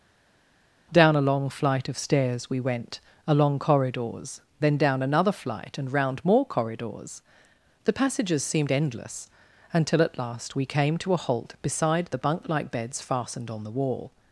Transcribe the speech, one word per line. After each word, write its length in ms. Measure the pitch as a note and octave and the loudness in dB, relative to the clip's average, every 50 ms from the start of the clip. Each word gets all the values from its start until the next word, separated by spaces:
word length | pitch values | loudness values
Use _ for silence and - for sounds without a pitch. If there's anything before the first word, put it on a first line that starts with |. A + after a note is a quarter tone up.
| _ _ _ _ _ _ _ _ _ _ _ _ _ _ _ _ _ _ | _ _ _ _ _ _ _ _ _ _ _ _ _ _ _ _ _ _
Down 240 | E3 E3+ D#3+ D#3 D3+ | 6 8 8 8 6
a 60 | D3 | 4
long 300 | C#3 C#3 C3+ C#3 C#3 C3+ | 4 2 2 2 0 -4
flight 360 | - - - C#3 C3+ C3+ - | -4 0 0 0 0 0 -2
of 120 | - C3 - | -6 -8 -8
stairs 500 | - - D#3 C#3+ C3 B2 B2 B2 - - | 0 2 2 4 4 2 -2 -4 -6 -4
we 100 | C3+ C3 | -4 -2
went, 400 | B2 C3 B2 A#2+ - - - - _ _ _ _ _ | -2 -2 -4 -4 -6 -10 -14 -18 _ _ _ _ _
along 320 | - D3+ C#3+ D3 C#3+ C#3+ C3+ | 2 4 4 4 4 2 0
corridors, 800 | - - D3 C#3 C3 C3 B2 B2+ A#2+ A2+ G2+ G2+ - C3+ - - _ _ _ _ | 2 4 4 4 4 0 -2 -4 -6 -6 -8 -10 -12 -14 -16 -16 _ _ _ _
then 160 | D3+ D3 D3 | 2 2 4
down 280 | C#3 D3+ C#3+ C3 C3 C3 | 4 2 2 2 0 0
another 280 | C3+ D3 D#3 F#3 G3+ | 2 2 2 2 2
flight 460 | F#3 - - C3 A2 G2+ - - - | 0 -2 -6 -8 -8 -8 -10 -10 -8
and 160 | - C#3 C3 C3 | -8 -6 -2 0
round 320 | C#3+ C#3 C3+ B2+ B2 - | 0 0 0 -2 -2 2
more 220 | E3+ G#3 C4 C#4 | 4 4 4 2
corridors. 720 | - - C3 A2+ A2+ A2+ - A#2 G#2+ - - - - - - _ _ _ _ _ _ _ _ _ _ _ _ _ | 2 -2 -2 -2 -2 -4 -8 -8 -8 -8 -10 -12 -14 -16 -18 _ _ _ _ _ _ _ _ _ _ _ _ _
The 80 | A3+ G#3 | -2 0
passages 500 | - - - - - A#3 F3+ E3 C#3 - | 2 0 0 0 -2 0 0 0 0 0
seemed 280 | - - D#3+ D3 C3+ | 0 0 0 2 2
endless, 580 | C3+ C#3 D#3+ D3 A#2+ G2 G2 - - - - _ _ _ _ _ _ _ - _ | 2 2 2 0 -2 -6 -12 -12 -14 -16 -16 _ _ _ _ _ _ _ -14 _
until 300 | - E3 D#3 - - D3+ | 0 0 2 4 4 2
at 160 | E3 - - | 2 2 0
last 400 | - B2+ A#2 A#2 A#2+ - - - | -4 -6 -6 -8 -10 -12 -6 -4
we 100 | C3+ C3+ | -4 -4
came 300 | - - D3+ C#3+ D3 D#3+ E3+ | 0 2 2 2 2 0 -2
to 120 | - F#3+ | 0 -2
a 100 | F#3 D#3+ | -2 0
halt 340 | - - B2 A#2 - - - _ | 0 0 -2 -2 -2 -8 -16 _
beside 440 | - D3 - - E3 D#3 D#3+ E3+ F3 | -6 -6 -2 0 0 2 2 0 -2
the 120 | - - | -4 -6
bunk 300 | B2 - C#3+ D#3+ F3+ - | -2 0 0 -2 -2 -4
like 240 | - D#3+ D3 - B2+ | -4 -2 -2 -2 -4
beds 300 | - B2 A2+ A#2 - - | -6 -6 -6 -6 -8 -12
fastened 480 | - - C3+ B2+ A#2+ - - C3 A#2+ A2+ | -4 -2 -2 -2 -2 -6 -10 -10 -10 -8
on 160 | A2+ G#2+ G#2+ | -8 -10 -10
the 60 | G#2+ | -6
wall. 420 | A2 C3 C#3 C3+ A#2 F#2 - - _ _ _ _ | -4 -2 -2 -2 -2 -4 -8 -14 _ _ _ _